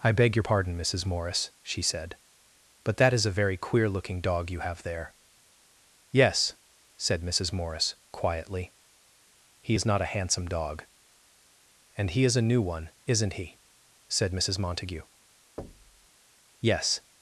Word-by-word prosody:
"I 115 Hz, -, +6 dB
beg 115 Hz, 0 st, +5 dB
your 110 Hz, -, +3 dB
pardon, 95 Hz, -5 st, +1 dB
Missus 90 Hz, +2 st, -1 dB
Morris," 85 Hz, -2 st, -1 dB
she -, -, -5 dB
said; -, -, -1 dB, 0.7 s
"but 110 Hz, -2 st, -1 dB
that 130 Hz, -1 st, +8 dB
is 110 Hz, -3 st, +4 dB
a 105 Hz, -, 0 dB
very 100 Hz, -1 st, +1 dB
queer 110 Hz, +3 st, +2 dB
looking 95 Hz, -1 st, -5 dB
dog 85 Hz, -1 st, -1 dB
you 90 Hz, -2 st, -7 dB
have 85 Hz, -1 st, -6 dB
there." 85 Hz, -2 st, -8 dB, 1.0 s
"Yes," -, -, +6 dB, 0.4 s
said 85 Hz, -, 0 dB
Missus 90 Hz, +1 st, +1 dB
Morris, 85 Hz, -3 st, -1 dB, 0.2 s
quietly; 90 Hz, +2 st, -4 dB, 0.9 s
"he 115 Hz, -, -1 dB
is 110 Hz, -2 st, +2 dB
not 100 Hz, -3 st, +3 dB
a -, -, -3 dB
handsome 90 Hz, -3 st, 0 dB
dog." 85 Hz, -3 st, -5 dB, 1.1 s
"And 100 Hz, -3 st, -2 dB
he 130 Hz, +6 st, +3 dB
is 125 Hz, -1 st, +5 dB
a 115 Hz, -2 st, +3 dB
new 120 Hz, -1 st, +4 dB
one, 85 Hz, -4 st, -6 dB, 0.2 s
isn't 110 Hz, -7 st, +2 dB
he?" 95 Hz, -5 st, -11 dB, 0.5 s
said 95 Hz, -, +1 dB
Missus 95 Hz, +1 st, +1 dB
Montague. 90 Hz, -3 st, -5 dB, 1.6 s
"Yes." -, -, +3 dB
95 Hz, 145 wpm, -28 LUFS, 85-110 Hz, 1.6 s, that